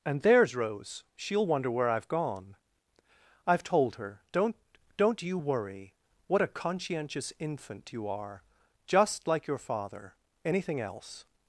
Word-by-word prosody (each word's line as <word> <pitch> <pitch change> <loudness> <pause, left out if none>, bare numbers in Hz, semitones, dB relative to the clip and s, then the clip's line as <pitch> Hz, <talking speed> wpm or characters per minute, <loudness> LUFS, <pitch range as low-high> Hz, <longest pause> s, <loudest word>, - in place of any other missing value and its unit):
"And 145 -2 -2
there's 230 - +8
Rose. 110 -4 -5
She'll 210 +2 0
wonder 140 -7 +1
where 120 +1 +1
I've 115 -1 0
gone." 100 - -3 0.9
"I've 175 -1 +4
told 130 -10 +2
her. 100 -3 -11
Don't 215 +5 +2 0.4
Don't 210 0 +4
you 180 +2 -3
worry. 100 - -4 0.3
What 195 +3 +3
a - - +3
conscientious 170 -5 -5
infant 145 - -9
you 110 -4 -7
are. 100 -1 -8 0.4
Just 205 -2 +4
like 160 -2 +1
your 145 -3 -2
father. 100 -4 -7 0.3
Anything 175 -7 0
else?" 100 -5 -9
140 Hz, 140 wpm, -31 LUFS, -, 0.9 s, there's